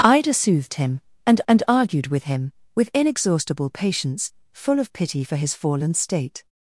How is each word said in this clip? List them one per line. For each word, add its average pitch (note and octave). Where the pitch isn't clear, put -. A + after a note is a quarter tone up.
Ida C#4+
soothed D#3+
him, C3+
and A#3
and A3+
argued A3
with C#3
him, C3+
with A#3
inexhaustible F3
patience, D#3+
full C#4
of C4
pity D3
for D3+
his C#3+
fallen D3+
state. -